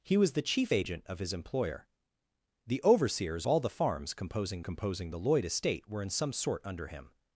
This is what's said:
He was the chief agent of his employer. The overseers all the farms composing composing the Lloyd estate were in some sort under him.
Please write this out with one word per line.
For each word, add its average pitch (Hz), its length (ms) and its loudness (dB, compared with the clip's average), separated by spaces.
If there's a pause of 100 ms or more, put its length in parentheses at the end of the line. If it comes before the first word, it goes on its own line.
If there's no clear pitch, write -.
He 190 140 2
was 196 160 6
the 147 80 0
chief - 320 0
agent 92 360 0
of 90 120 -8
his 90 140 -4
employer. 90 540 -4 (760)
The 120 180 -2
overseers 104 640 4
all 151 140 4
the 120 80 -2
farms 82 440 -2
composing 95 500 -4
composing 90 520 -6
the 85 80 -6
Lloyd 120 260 2
estate 90 440 -4
were 104 140 -6
in 98 60 -6
some 143 240 -4
sort - 320 -4
under 85 220 -8
him. 69 260 -14 (220)